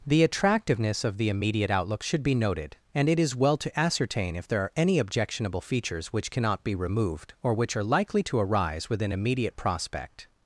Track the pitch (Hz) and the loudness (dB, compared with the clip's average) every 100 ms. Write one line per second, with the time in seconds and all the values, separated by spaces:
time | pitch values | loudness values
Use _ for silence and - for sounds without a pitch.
0 | 143 156 165 - 196 214 - 117 110 104 | 4 4 4 4 2 2 2 0 0 0
1 | 117 98 110 101 104 107 98 95 90 107 | -2 0 0 2 0 2 2 2 0 -4
2 | - 160 139 127 107 80 76 - _ 147 | -2 0 2 2 2 0 -6 -14 _ 0
3 | 143 165 156 123 135 147 - - 165 - | 2 4 2 2 2 2 -2 0 0 0
4 | 127 120 90 82 - 110 95 - 170 180 | -2 -2 -2 -4 -2 -2 0 0 2 2
5 | 98 117 107 - 104 90 - 127 - 82 | 0 -2 -2 -2 -4 -4 -2 -4 -2 -8
6 | - 110 - - 110 98 117 95 90 104 | -4 -6 -4 -2 0 0 -2 -2 -2 0
7 | 101 78 - - 127 107 120 110 104 151 | 0 -4 -12 -6 -2 0 0 -2 0 0
8 | 208 208 - 123 98 104 85 80 - 107 | 2 -2 0 0 2 2 0 -4 -4 -2
9 | 104 95 110 127 107 - 101 - - 73 | -2 0 0 0 -2 -2 -2 -2 -4 -8
10 | 64 - - _ | -10 -16 -20 _